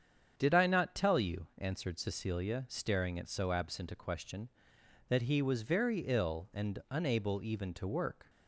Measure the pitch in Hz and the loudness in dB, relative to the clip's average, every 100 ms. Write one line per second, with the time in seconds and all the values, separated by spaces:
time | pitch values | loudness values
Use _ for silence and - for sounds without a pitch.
0 | _ _ _ _ 139 170 180 185 175 - | _ _ _ _ 4 6 6 4 2 0
1 | 202 170 92 85 85 - 95 92 92 87 | 4 4 2 -2 -8 -6 -4 -2 -4 -4
2 | - - 95 87 95 123 127 - - 95 | -6 -4 -2 0 0 -2 -4 -6 0 2
3 | 90 87 90 - 92 90 85 - 87 - | 2 -2 -6 -2 0 0 -2 -6 -8 -8
4 | - 85 - 95 117 _ _ _ - - | -6 -6 -6 -10 -10 _ _ _ -20 -20
5 | _ 127 120 147 135 123 110 180 240 214 | _ 0 2 2 2 0 0 0 2 -2
6 | 123 120 85 80 92 104 104 95 - 143 | 0 2 2 -2 -6 -4 -2 -4 -6 -2
7 | 165 113 101 98 110 107 95 85 95 143 | 2 2 2 -2 -2 -4 -4 -4 -4 -2
8 | 175 - - _ | -4 -6 -20 _